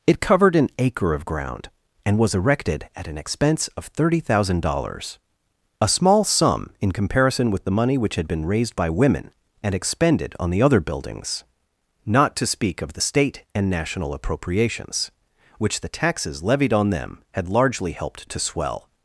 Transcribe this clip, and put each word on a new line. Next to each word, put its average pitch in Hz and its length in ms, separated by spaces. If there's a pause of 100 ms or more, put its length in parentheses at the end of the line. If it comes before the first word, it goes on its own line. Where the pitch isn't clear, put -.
It 175 120
covered 190 360
an 147 140 (100)
acre 95 340
of 73 120
ground, 67 440 (360)
and 104 120
was 110 160
erected 92 640
at - 120
an 73 100
expense 147 580
of - 100
thirty 165 360
thousand 92 400
dollars 71 560 (640)
a 107 60
small 196 380
sum 71 460 (100)
in 98 100
comparison 127 580
with 95 140
the 95 80
money 120 240
which 110 200
had 80 120
been 80 160
raised 107 320
by 85 140
women 82 400 (320)
and 98 140
expended 110 640
on 87 100
the 90 100
other 131 200
buildings, 69 640 (600)
not 120 320
to 120 120
speak - 340
of 76 120
the - 80
State - 440 (100)
and 98 140
national 82 460
appropriations, - 1000 (460)
which - 240
the - 80
taxes 80 520
levied 131 300
on 104 160
them 64 300 (140)
had 90 180
largely 110 420
helped - 380
to 82 100
swell. 67 480 (160)